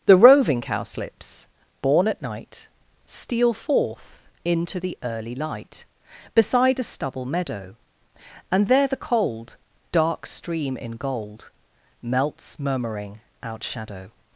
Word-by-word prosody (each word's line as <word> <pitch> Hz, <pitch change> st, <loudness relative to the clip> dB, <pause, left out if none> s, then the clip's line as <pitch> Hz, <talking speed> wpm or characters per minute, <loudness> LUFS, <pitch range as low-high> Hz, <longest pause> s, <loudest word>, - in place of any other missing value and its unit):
The 195 Hz, -, +10 dB
Roving 245 Hz, -, +8 dB
Cowslips, -, -, -3 dB, 0.4 s
born 150 Hz, +9 st, +3 dB
at 220 Hz, -, -3 dB
night, -, -, -10 dB, 0.4 s
Steal 240 Hz, 0 st, +5 dB
forth 255 Hz, +6 st, -3 dB, 0.2 s
into 170 Hz, +1 st, 0 dB
the 180 Hz, 0 st, -6 dB
early 115 Hz, 0 st, -6 dB
light, 155 Hz, +4 st, -7 dB, 0.5 s
Beside 250 Hz, +4 st, +5 dB
a -, -, 0 dB
stubble 130 Hz, -, +1 dB
meadow; 125 Hz, -, -5 dB, 0.8 s
And 195 Hz, +2 st, +2 dB
there 275 Hz, +3 st, +4 dB
the 270 Hz, 0 st, -4 dB
cold 120 Hz, -, -3 dB, 0.3 s
Dark 165 Hz, -1 st, 0 dB
stream 155 Hz, -6 st, -1 dB
in 115 Hz, -3 st, -9 dB
gold, 115 Hz, -4 st, -8 dB, 0.5 s
Melts 130 Hz, +7 st, -1 dB
murmuring 115 Hz, -7 st, -5 dB, 0.2 s
out 115 Hz, -1 st, -9 dB
shadow. 105 Hz, -5 st, -8 dB
145 Hz, 115 wpm, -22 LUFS, -, 0.8 s, The